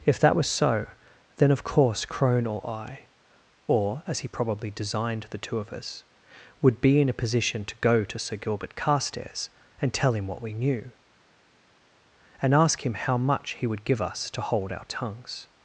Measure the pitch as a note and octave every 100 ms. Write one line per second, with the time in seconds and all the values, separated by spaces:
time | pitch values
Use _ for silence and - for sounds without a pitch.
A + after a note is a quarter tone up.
0 | - C3 D3+ - C#3+ - C#3+ A2 - -
1 | _ _ _ - C#3 C#3 - - B2+ G2+
2 | - - C3 B2 A#2 G#2+ A#2 A2 A2 C3
3 | - _ _ _ _ _ - A#2+ G2+ C3
4 | - C#3 B2 - A#2 G#2 G#2+ G#2 G#2 A2
5 | A#2 A2+ - G#2 - A2+ G#2 - - -
6 | _ _ _ - - _ C3+ A2 C3+ C#3+
7 | C#3 - A2+ A#2 - A2 G#2 - A#2 A#2
8 | G2+ A2+ - G#2 - G#2 - - - C#3+
9 | - - - - - _ _ - C3+ -
10 | C3+ A2+ F#2+ F#2 A2+ G#2+ C3+ B2 B2 _
11 | _ _ _ _ _ _ _ _ _ _
12 | _ _ _ - C3+ C#3+ D#3+ - B2 G2+
13 | - B2 C3 C#3 - - A#2+ G#2 - A#2+
14 | F2 - - - - A2 F#2+ F2+ - -
15 | A#2 A2 - - - _